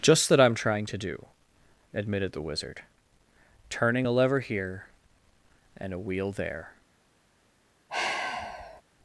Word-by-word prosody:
"Just 155 Hz, +2 st, +7 dB
that 155 Hz, -, +8 dB
I'm 125 Hz, -3 st, +9 dB
trying 105 Hz, -2 st, -1 dB
to 105 Hz, -, -7 dB
do!" 95 Hz, -3 st, -8 dB, 0.7 s
admitted 100 Hz, -3 st, -3 dB
the -, -, -8 dB
Wizard, -, -, -6 dB, 0.9 s
turning 120 Hz, +2 st, +2 dB
a 120 Hz, -, +1 dB
lever 130 Hz, +3 st, +4 dB
here 100 Hz, -6 st, -5 dB, 0.9 s
and 95 Hz, -1 st, -9 dB
a 90 Hz, -, -7 dB
wheel 95 Hz, +2 st, -4 dB
there. -, -, -7 dB
105 Hz, 115 wpm, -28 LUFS, 95-125 Hz, 0.9 s, I'm